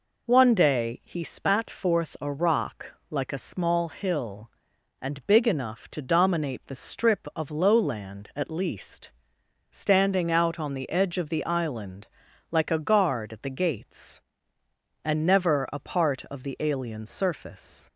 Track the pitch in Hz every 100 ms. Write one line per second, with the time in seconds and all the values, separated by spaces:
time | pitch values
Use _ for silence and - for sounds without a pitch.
0 | _ _ - 247 254 196 151 131 117 120
1 | _ 175 165 - - 208 226 - 185 170
2 | 160 - 147 139 170 135 120 - - -
3 | _ 147 135 - - - 170 170 170 -
4 | 190 160 117 101 110 _ _ _ _ _
5 | 135 143 - 214 240 160 117 110 - -
6 | 131 170 190 170 143 131 - 135 - -
7 | 233 208 - - 147 151 190 226 170 110
8 | 98 98 101 139 143 160 185 104 - -
9 | - _ _ _ _ _ _ - - 190
10 | 196 190 170 170 170 165 151 135 131 175
11 | 190 180 151 156 - 170 165 117 98 95
12 | - _ _ _ _ 165 160 160 151 214
13 | 175 123 107 113 135 135 180 107 - -
14 | - - _ _ _ _ _ _ _ _
15 | 156 151 160 190 175 147 131 143 - 185
16 | 160 131 - 135 131 - 151 139 123 110
17 | 110 - 190 - - 92 - - -